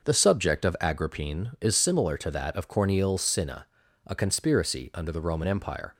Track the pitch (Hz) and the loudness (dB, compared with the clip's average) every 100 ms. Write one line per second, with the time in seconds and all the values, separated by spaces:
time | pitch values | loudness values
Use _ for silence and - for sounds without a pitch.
0 | - 110 - 320 90 76 95 - 82 78 | 2 4 6 6 2 2 0 2 -2 0
1 | 80 - 73 76 113 - 117 - - 180 | -4 -4 -4 -4 -6 -2 0 2 2 2
2 | 90 71 82 73 67 98 - 110 98 95 | 0 -2 -4 -4 -4 -6 -2 0 2 2
3 | 95 95 - - 76 - - _ _ _ | 2 0 0 -2 -2 -8 -14 _ _ _
4 | - 98 101 - 160 131 - 67 64 - | -10 -4 -2 0 2 2 0 -6 -8 -8
5 | 82 80 82 82 90 98 - - - | -6 -4 -2 -2 0 -2 -4 -8 -10